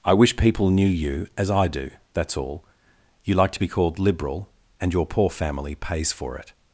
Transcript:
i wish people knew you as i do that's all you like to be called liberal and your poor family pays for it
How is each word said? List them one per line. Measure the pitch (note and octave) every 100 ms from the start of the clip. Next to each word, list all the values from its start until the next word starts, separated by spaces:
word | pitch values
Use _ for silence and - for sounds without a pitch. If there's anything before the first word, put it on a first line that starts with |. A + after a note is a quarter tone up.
i | -
wish | G2 A#2+
people | - A2+ - G2
knew | F#2+ G2
you | F2 D2 C#2+ - -
as | G2
i | G2 F#2
do | D2 C2+ - _
that's | E2+ D#2+ -
all | C2 D2+ _ _ _ _ _ _
you | -
like | F#2 F#2+
to | -
be | F#2
called | - E2+ E2
liberal | G2 E2 C#2+ D2+ G2 _ _ _
and | F2+
your | F2 D#2+
poor | - G2
family | - D#2 C#2 C#2+ D2+
pays | - E2 D#2+
for | - C2 B1+
it | - _ _